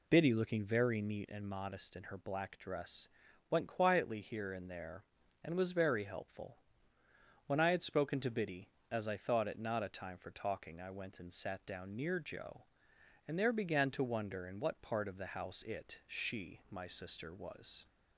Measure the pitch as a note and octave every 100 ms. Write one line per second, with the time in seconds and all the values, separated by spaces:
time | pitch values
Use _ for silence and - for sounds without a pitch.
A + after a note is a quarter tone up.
0 | _ E3 D3+ A2+ A2 A2 G2+ A2+ B2 A2
1 | G#2 G#2 - G#2+ G2+ G2 G2 F#2+ - F#2
2 | G#2 F#2+ G#2+ F#2+ G2 - - F2+ F2 -
3 | - _ - - _ E3 - - F#3 F3+
4 | A2 A2 - A2 G2 F#2 F2+ F2 E2 E2+
5 | _ _ _ _ - F3 F3+ F3 D#3+ A#2
6 | G2+ F#2+ - - F2+ - _ _ _ _
7 | _ _ - - - C#3+ E3 F3+ - D3
8 | C#3+ C#3 B2+ A2+ G2 F2+ G2 _ _ A#2
9 | A2 G#2 - A#2 G#2 - A2+ A#2 G2 -
10 | F#2+ F2+ F2 - G2+ F#2+ - E2 F#2 F#2+
11 | F#2+ - F2+ - G2+ F#2+ - F#2 F#2+ G#2
12 | D3+ F3+ - - - - - _ _ _
13 | - - - E3 A3 A3 F#3 D3 C#3 -
14 | B2+ A2+ G2+ G2 F2+ G2 D3 - - A2
15 | G2+ F#2+ F2+ F#2+ F#2 - - E2 - -
16 | - - - A#2+ E2 - - F#2+ F2+ -
17 | - - E2 F#2+ F#2 - - - - _
18 | _